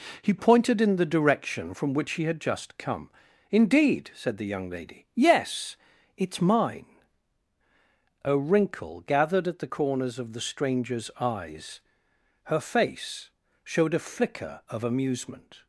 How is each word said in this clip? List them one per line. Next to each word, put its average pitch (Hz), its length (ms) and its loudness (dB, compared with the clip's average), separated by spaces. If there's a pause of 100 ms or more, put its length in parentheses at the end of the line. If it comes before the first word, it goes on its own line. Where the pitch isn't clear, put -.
(200)
He 208 120 2
pointed 233 480 6
in 208 140 4
the 180 100 2
direction 147 680 0
from 139 220 -2
which 147 200 -2
he 165 100 -4
had 160 160 -2
just - 380 -4
come. 90 320 -6 (420)
"Indeed!" 233 640 4
said 113 240 -4
the 107 80 -4
young 95 240 -4
lady. 87 360 -12 (100)
"Yes. 269 600 2 (420)
It's 185 240 -4
mine." 180 440 2 (1400)
A 139 140 0
wrinkle 143 640 0
gathered 156 460 2
at 170 120 -6
the 147 80 -6
corners 131 540 -2
of 117 140 -10
the 117 80 -8
stranger's 123 760 -2
eyes; 90 600 -6 (640)
her 160 140 0
face - 760 -2 (340)
showed 160 300 2
a 165 40 0
flicker - 680 -6
of 113 160 -6
amusement. 131 840 -4